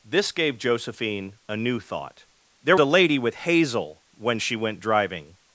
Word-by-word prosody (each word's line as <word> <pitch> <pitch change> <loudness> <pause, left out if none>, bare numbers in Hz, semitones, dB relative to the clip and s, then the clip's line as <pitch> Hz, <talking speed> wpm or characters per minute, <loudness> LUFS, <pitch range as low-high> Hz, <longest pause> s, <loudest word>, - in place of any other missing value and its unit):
This 200 - +1
gave 150 -6 0
Josephine 110 -5 -4
a 105 - -5
new 120 +1 -2
thought. - - -11 0.4
"There - - +6
a 145 -2 +5
lady 170 -4 +6
with 120 -2 -2
Hazel 165 - 0
when 120 -2 -2
she 115 - -1
went 110 -2 -4
driving." 95 -7 -2
115 Hz, 160 wpm, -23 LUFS, 105-140 Hz, 0.4 s, There